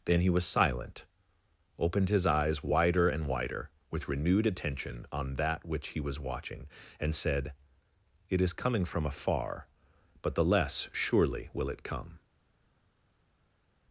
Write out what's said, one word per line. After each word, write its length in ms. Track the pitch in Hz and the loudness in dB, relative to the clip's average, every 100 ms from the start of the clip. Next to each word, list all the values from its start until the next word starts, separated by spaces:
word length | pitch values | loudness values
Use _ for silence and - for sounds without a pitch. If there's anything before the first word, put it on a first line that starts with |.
Then 160 | - 87 | 4 4
he 80 | 90 | 4
was 160 | 87 | 2
silent, 600 | 90 120 85 60 55 - - _ _ _ _ _ _ - | 2 2 2 0 -8 -12 -20 _ _ _ _ _ _ -2
opened 300 | 85 104 95 | 0 2 2
his 160 | 101 | 2
eyes 380 | 85 76 76 76 | 4 2 2 0
wider 440 | 71 76 87 87 87 | 0 2 4 4 2
and 200 | 78 73 | 2 -2
wider 440 | 64 62 52 60 _ _ | -2 -4 -6 -10 _ _
with 180 | 76 - | -6 -4
renewed 380 | 69 80 98 | -2 2 2
attention 600 | 110 92 76 67 - 58 55 | 2 -2 -4 -4 -6 -10 -6
on 240 | 76 67 | -6 -4
that 300 | 67 76 78 | -2 -2 -2
which 240 | - 76 - | -4 -6 -4
he 100 | 78 | -6
was 200 | 71 69 | -4 -4
watching, 480 | 67 62 - 53 65 - - - | -6 -6 -8 -12 -14 -18 -20 -4
and 160 | 76 | -2
said, 380 | 78 80 71 67 - _ _ _ _ _ _ _ | 0 2 0 -4 -12 _ _ _ _ _ _ _
"It 120 | 90 | 2
is 120 | 90 | 2
coming 320 | - 127 117 | 2 0 0
from 200 | 87 85 | 0 0
afar, 600 | 76 71 - 71 53 50 - _ _ _ _ - | -2 -2 0 0 -2 -8 -12 _ _ _ _ -6
but 140 | 78 | -4
the 100 | - | 0
less 440 | 82 98 69 - - | 4 4 4 0 -2
surely 580 | - - 110 76 60 55 | -4 2 4 4 0 -6
will 160 | 71 67 | -4 -4
it 140 | - | -6
come." 340 | - 67 58 85 _ _ _ _ _ _ _ _ _ _ _ _ _ _ _ _ _ | -8 -8 -8 -18 _ _ _ _ _ _ _ _ _ _ _ _ _ _ _ _ _